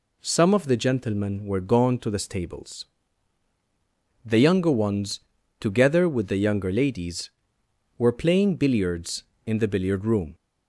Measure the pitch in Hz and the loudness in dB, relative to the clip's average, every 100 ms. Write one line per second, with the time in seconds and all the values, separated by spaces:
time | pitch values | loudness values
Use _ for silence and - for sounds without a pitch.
0 | _ _ - - 175 202 147 120 127 131 | _ _ -4 2 4 2 0 0 0 -2
1 | 120 104 101 101 104 98 95 120 127 123 | -4 -4 -4 -6 -4 -4 2 4 4 0
2 | 120 101 - 98 82 73 - - - _ | -2 -4 -4 -6 -8 -10 -16 -18 -18 _
3 | _ _ _ _ _ _ _ _ _ _ | _ _ _ _ _ _ _ _ _ _
4 | _ _ 113 110 147 185 170 120 104 101 | _ _ 0 4 6 4 2 0 0 -2
5 | 101 - _ _ _ _ 113 98 135 170 | -4 -10 _ _ _ _ -2 2 4 4
6 | 180 127 95 98 104 104 92 101 139 104 | 0 -2 -2 0 0 0 -2 0 -2 -2
7 | 87 85 - _ _ _ _ _ _ - | -8 -8 -14 _ _ _ _ _ _ 0
8 | 120 120 160 185 202 151 139 117 90 85 | 0 2 0 2 2 2 0 2 0 -2
9 | 87 - _ _ - 110 107 101 92 98 | -8 -12 _ _ -6 -2 0 0 0 -2
10 | 107 110 78 78 _ _ | 0 -2 -2 -12 _ _